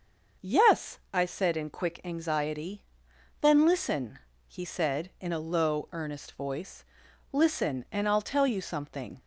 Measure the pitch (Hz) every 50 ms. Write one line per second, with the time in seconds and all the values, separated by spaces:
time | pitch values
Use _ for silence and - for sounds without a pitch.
0 | _ _ _ _ _ _ _ _ - 185 208 330 466 440 - - - - - -
1 | _ _ - 185 180 180 - - 196 175 165 160 151 151 - - 185 170 160 -
2 | - 180 170 165 160 165 156 151 147 151 151 151 156 180 208 202 _ _ _ _
3 | _ _ _ _ _ _ _ _ - 294 302 294 311 330 359 349 - - 185 143
4 | 127 107 131 - _ _ _ _ _ _ - - 180 - - - 170 147 135 143
5 | 170 185 _ _ 185 175 175 156 160 160 175 165 160 156 151 151 - _ - 165
6 | 156 151 147 143 - - - - 139 139 135 151 190 - - - - _ _ -
7 | - - - _ _ _ - 277 320 311 - - 214 156 131 127 - _ - 202
8 | 202 208 208 214 202 - - 285 277 269 226 190 - - - 151 147 - - 143
9 | 127 101 104 127 _